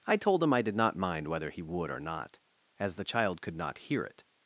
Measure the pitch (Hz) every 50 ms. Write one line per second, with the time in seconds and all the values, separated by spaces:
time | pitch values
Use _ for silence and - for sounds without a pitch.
0 | _ - 214 208 - 214 190 175 165 151 131 123 110 110 101 110 113 110 - 90
1 | 95 90 85 78 76 76 82 80 76 73 - 87 85 78 87 87 82 73 67 65
2 | 73 80 82 78 60 - - _ _ _ _ _ _ _ _ _ 101 98 85 -
3 | 95 - - 117 110 98 90 82 - 104 82 82 82 71 - - - - 147 117
4 | 71 - - - _ _ _ _ _